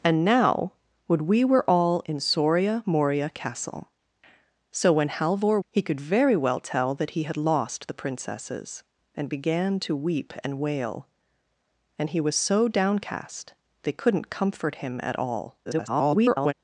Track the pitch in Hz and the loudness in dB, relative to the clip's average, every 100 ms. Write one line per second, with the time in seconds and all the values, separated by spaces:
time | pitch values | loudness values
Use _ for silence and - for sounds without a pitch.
0 | 170 160 175 247 185 - 180 _ _ _ | 4 4 4 4 4 2 -4 _ _ _
1 | - 165 156 220 254 262 - 180 175 175 | -2 0 2 2 4 4 4 4 4 0
2 | - 151 - 165 151 170 196 220 208 156 | -2 -4 -2 2 2 2 2 -2 0 2
3 | 143 143 147 - 123 120 - - - _ | 2 0 -2 -6 -8 -8 -10 -10 -14 _
4 | _ _ - _ _ _ _ - 190 156 | _ _ -20 _ _ _ _ 0 4 4
5 | 143 - 160 196 208 214 - 208 190 139 | 2 0 0 2 2 2 0 -2 0 -4
6 | 147 202 277 196 131 127 - 131 131 143 | 0 2 4 4 2 0 -2 0 0 0
7 | 156 165 147 151 156 156 113 - - - | -2 -2 -4 0 2 2 0 -8 -10 -8
8 | 143 123 - 107 - 120 - - _ _ | -6 -6 -8 -10 -8 -10 -10 -16 _ _
9 | _ - 143 143 156 165 190 190 - 147 | _ -8 -6 -4 -2 0 0 -2 -2 -2
10 | 156 156 - - 139 139 147 147 117 - | 0 -2 -4 -8 -6 -4 -2 -2 -4 -6
11 | - _ _ _ _ _ _ _ _ - | -12 _ _ _ _ _ _ _ _ -6
12 | 151 165 151 - - 202 233 208 190 208 | -2 0 0 -2 0 2 2 2 2 0
13 | - - - - - _ _ _ - - | -4 -10 -10 -16 -18 _ _ _ -6 0
14 | 247 190 - - 196 - 156 - 135 127 | 0 0 -4 -2 -2 -2 -6 -4 -8 -6
15 | - - 127 113 - _ - 156 113 127 | -4 -4 -2 -4 -6 _ -4 -4 -2 0
16 | 143 160 240 - 143 - | 2 4 4 2 0 0